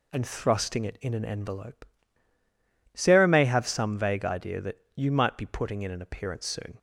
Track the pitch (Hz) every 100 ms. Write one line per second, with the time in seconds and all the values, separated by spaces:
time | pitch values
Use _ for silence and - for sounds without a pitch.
0 | _ 139 120 - 135 107 - 123 107 -
1 | 127 113 110 104 101 98 117 - - _
2 | _ _ _ _ _ _ _ _ _ -
3 | - 185 185 160 131 123 - - 110 104
4 | 104 101 95 92 95 95 98 - _ -
5 | 139 139 120 - 101 - 117 101 98 90
6 | 90 - 98 82 - - - -